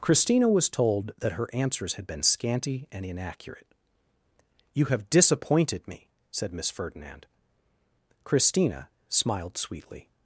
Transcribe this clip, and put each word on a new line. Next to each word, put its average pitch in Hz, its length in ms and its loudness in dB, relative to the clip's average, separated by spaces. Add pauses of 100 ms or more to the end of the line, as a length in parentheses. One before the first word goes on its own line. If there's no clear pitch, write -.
Christina 240 480 4
was 190 200 4
told 110 500 0
that 104 140 -2
her 113 200 -4
answers 120 400 -4
had 95 120 -10
been 76 180 -6
scanty 127 680 -2
and 95 140 -8
inaccurate. 90 640 -10 (1040)
"You 143 120 4
have 120 240 -2
disappointed 156 800 4
me," - 220 -14 (220)
said - 220 -6
Miss 85 160 -6
Ferdinand. 73 580 -10 (960)
Christina 127 680 2 (200)
smiled 92 480 -2
sweetly. - 520 -12 (160)